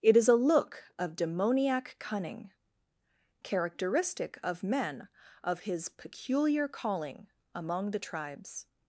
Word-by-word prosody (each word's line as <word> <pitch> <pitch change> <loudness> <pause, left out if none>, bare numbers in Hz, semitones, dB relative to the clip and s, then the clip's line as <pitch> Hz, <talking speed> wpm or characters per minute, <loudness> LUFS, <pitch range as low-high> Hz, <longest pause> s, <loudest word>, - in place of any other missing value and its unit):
It 225 +1 +9
is 230 - +7
a 245 - +10
look 285 +6 +4
of 175 -2 -4
demoniac 250 +11 +1
cunning, 210 +1 -6 0.9
characteristic 200 - -1
of 180 +1 -4
men 260 +8 -2 0.4
of 180 0 -1
his 175 -4 -4
peculiar 290 +1 0
calling 195 - -5 0.3
among 175 +4 -3
the 210 0 -2
tribes. 150 -7 -8
205 Hz, 115 wpm, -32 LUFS, 175-255 Hz, 0.9 s, a